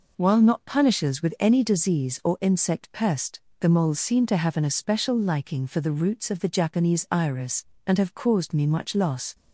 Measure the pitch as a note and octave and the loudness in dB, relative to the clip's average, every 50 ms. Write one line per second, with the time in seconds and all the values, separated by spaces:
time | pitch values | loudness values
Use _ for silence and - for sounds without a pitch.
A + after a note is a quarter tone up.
0 | _ _ _ - F3+ F#3 G#3 A3+ A3 A3+ A#3 - _ - - C#4 C#4+ C4 G3+ - | _ _ _ 0 2 4 4 6 6 4 4 2 _ -4 0 2 2 2 2 2
1 | E3 C#3 C3+ C#3 E3 E3 - _ G3 G#3+ A#3+ C4 A#3 A3 G#3 E3+ - F#3+ F3 D3 | 0 -2 -2 0 -2 -4 -2 _ 2 4 4 4 2 2 0 0 2 0 0 0
2 | C3 B2+ B2+ - _ E3+ F3+ - G3 F#3+ F#3+ F3 - - E3 - - _ - - | 0 -4 -6 -4 _ -2 -2 0 0 0 0 0 0 -2 -4 -4 -6 _ -6 -4
3 | A3 G#3 D#3 C3 - - - - _ _ _ _ - E3+ E3+ E3+ E3 D#3+ D3+ - | -2 -2 -2 -2 -4 -10 -12 -16 _ _ _ _ 2 4 4 4 4 0 -2 -2
4 | - - A#3+ B3 B3 A3 G#3 E3+ D#3+ E3 D#3 D#3+ D3+ C#3+ - - - - G#3+ A3 | -2 0 0 0 2 2 0 0 0 -2 0 0 -2 -2 -2 -4 -2 -2 -2 -2
5 | - - B3 A#3 G#3 F#3 D#3+ C#3+ C#3 - D3 C3 C3+ C3 - E3 C#3+ D#3+ D3 D3 | 0 -2 -2 0 0 0 -2 -2 -4 -4 -4 -4 -4 -4 -4 -4 -2 -2 -2 0
6 | E3 F#3+ A3 _ - - G#3 E3+ - F3+ - G3 E3+ D#3+ - F3 E3+ E3+ E3+ E3 | -2 -2 -2 _ -6 -8 -6 -4 -4 -4 -2 -2 -2 0 0 0 2 2 0 0
7 | - _ - F3 E3 D3 C3 B2+ B2+ B2 - - - - - - _ - F#3+ F#3 | -2 _ -2 0 0 -2 -2 -4 -6 -6 -8 -10 -10 -14 -20 -10 _ 0 0 0
8 | G3+ F3+ _ - - B3 A3+ F#3+ D#3+ - - D3+ D3 D3+ D#3 E3 - - - G3+ | 0 -2 _ -4 0 0 0 0 0 -2 -2 0 2 2 0 0 -2 -4 -2 -2
9 | F#3+ D#3+ C3 B2+ - - - _ _ _ | 0 0 -2 -4 -8 -12 -14 _ _ _